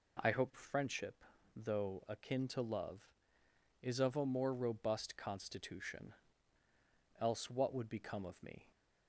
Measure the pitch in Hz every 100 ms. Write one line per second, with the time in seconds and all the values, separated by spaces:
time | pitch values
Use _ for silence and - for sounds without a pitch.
0 | _ - 113 110 127 - - 143 139 -
1 | 98 - - - - - 110 104 101 95
2 | - 107 - 131 131 - 117 104 82 90
3 | - _ _ _ _ _ _ _ 127 123
4 | 131 139 139 127 131 127 120 110 110 110
5 | - - - 98 - 98 - 92 - -
6 | - - _ _ _ _ _ _ _ _
7 | _ - 113 113 - 120 135 131 113 110
8 | - 107 90 - - - - _ _ _